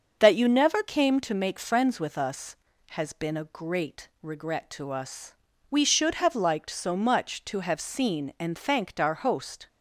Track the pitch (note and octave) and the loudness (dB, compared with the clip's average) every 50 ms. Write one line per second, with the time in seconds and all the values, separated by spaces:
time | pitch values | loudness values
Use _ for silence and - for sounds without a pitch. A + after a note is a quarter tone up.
0 | _ _ _ _ A3 G#3+ F#3+ A3 A#3+ A#3+ A#3+ B3+ C#4+ D#4+ - G#4 G#4 - - D4+ | _ _ _ _ 8 8 8 8 4 4 6 6 6 4 4 0 -4 -2 0 2
1 | C#4 C4+ C4 C4+ C4 - G#3+ F#3+ F#3+ F#3+ F#3 - - - A#3 A#3+ C4 C4 A#3 - | 2 4 2 0 0 -2 -4 -2 -2 -2 -4 -6 -4 0 0 2 2 2 0 -2
2 | D#3+ D3 - D3+ C#3 C3 C#3 - - - - _ _ _ _ _ _ _ - - | -6 -4 -2 -2 -4 -4 -4 -8 -14 -16 -18 _ _ _ _ _ _ _ -8 -6
3 | D#3 D3+ - _ D#3+ D#3 D#3 D#3 D#3 D#3 - - E3 E3 F3 F3+ E3 C3+ - - | -6 -6 -6 _ -6 -4 -4 -6 -8 -10 -12 -10 -6 -4 -2 -2 -4 -4 -8 -16
4 | - _ _ _ - D#3 D#3 D3 D#3 D#3+ D#3+ D3 - _ - - C#3+ C#3 C3+ C3 | -20 _ _ _ -12 -12 -12 -8 -6 -4 -4 -6 -6 _ -12 -10 -8 -6 -6 -6
5 | C3 - - - - - _ _ _ _ _ _ _ _ C4+ D4 C#4+ - - - | -8 -10 -14 -16 -18 -20 _ _ _ _ _ _ _ _ 0 2 2 4 2 2
6 | D#4 D#4+ E4+ - F4+ E4 - A#3+ F#3 E3+ D#3 - - - - - - F3+ F3 F#3+ | 2 0 0 2 0 0 2 2 2 2 2 0 -4 -10 -12 -6 -4 -2 0 2
7 | G#3+ B3 B3 F#3 - - - - _ - - G3 F3 F3+ D#3+ D3+ - - - - | 2 2 2 2 0 -4 -12 -12 _ -6 -6 -6 -2 -2 -4 -4 -4 -10 -4 -2
8 | C4 A#3 F3 D3+ C#3+ C3+ - _ E3+ E3+ E3+ - - - C#4+ B3+ G3 - - - | 0 0 0 -2 -4 -8 -8 _ -4 -4 -4 -4 -2 0 0 0 -2 -4 -2 0
9 | D#3 D3+ D#3+ - - C4 G3 C#3 - - - - - _ _ _ | 0 0 0 0 0 -2 0 -2 -4 -10 -16 -16 -20 _ _ _